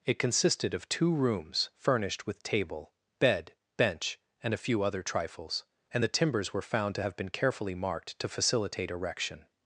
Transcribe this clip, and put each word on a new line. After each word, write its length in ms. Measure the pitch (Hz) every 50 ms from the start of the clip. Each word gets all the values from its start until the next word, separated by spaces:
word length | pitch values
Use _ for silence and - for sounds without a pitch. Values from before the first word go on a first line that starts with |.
| _
It 140 | - 123 -
consisted 540 | - 123 113 - - 170 - - - 98 92
of 160 | 90 - _
two 240 | - - 170 170 165
rooms, 560 | 147 131 120 110 92 80 78 - - - - _
furnished 480 | _ - 143 131 113 104 92 - - -
with 160 | 107 101 _
table, 500 | _ - - 107 92 78 82 76 76 _ _ _ _ _ _ _
bed, 340 | 135 127 107 87 82 - _ _ _ _ _
bench, 420 | - 127 104 85 - - - - _ _ _ _ _
and 120 | - 117 110
a 40 |
few 240 | - - - 120 104
other 220 | 98 101 98 95 90
trifles, 640 | - - 92 85 82 - - 82 78 - - - _ _ _ _ _ -
and 100 | 123
the 60 | 117
timbers 460 | 110 - - 165 156 120 107 95 - -
were 80 | 101
found 340 | - - - 113 104 104 98
to 80 | -
have 160 | 98 104 -
been 140 | - 98 92
carefully 440 | - - - 135 123 - 107 98 92
marked 440 | 90 92 95 85 82 - - - _
to 100 | - 104
facilitate 640 | - - - - - 117 104 92 - - 92 87
erection. 560 | 87 87 92 87 82 - - - 80 78 - _ _ _ _